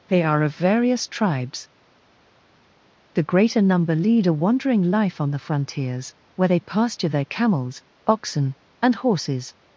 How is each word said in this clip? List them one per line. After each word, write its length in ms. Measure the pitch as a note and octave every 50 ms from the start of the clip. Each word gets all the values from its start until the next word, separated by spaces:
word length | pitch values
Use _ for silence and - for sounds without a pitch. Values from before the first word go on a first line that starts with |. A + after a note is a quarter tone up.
| _
They 160 | _ F#3+ F3+ D#3+
are 200 | D#3+ D3+ D3+ D3+
of 120 | D3 D3
various 520 | - E3 F3+ G#3 A#3 A#3+ B3 B3+ A#3 -
tribes; 600 | - - - A3 F#3+ D3+ B2+ B2+ C3 - - - _ _ _ _ _ _ _ _ _ _ _ _ _ _ _ _ _ _ _ _ _ _ _ _ _ _ _ _ _ _
the 80 | F3+
greater 400 | D#3 - - F3+ G#3+ A3+ - A3
number 320 | G3 F#3+ F#3 F3 E3+ E3 D#3+
lead 320 | D#3 E3+ G#3+ A#3 A#3 F#3
a 60 | F3+
wandering 500 | D#3+ D3 E3 G3+ B3 C4 - C#4 B3 G#3 F3+ F3
life 300 | F#3+ G#3+ G#3+ F#3 - -
on 100 | D3+ C#3+
the 80 | C#3+ C3+
frontiers, 760 | - - D#3 C#3+ C#3+ - - D3 C3+ B2+ B2 B2+ B2 - - _ _ _ _
where 140 | - F#3
they 140 | E3+ F3+ E3+
pasture 480 | _ - - G#3 A#3 A#3+ - - - D#3+
their 160 | C#3+ D3 C#3
camels, 580 | _ - - A#3 A#3 F#3+ C#3 B2+ B2 C3 - _ _ _ _ _
oxen, 480 | - A3 A3 - - - D3+ C#3 C3+ C3+ _ _ _ _ _
and 140 | - B3+ A#3
horses. 600 | - - B3+ G3+ D3 - - C#3 B2+ B2 - - _ _ _ _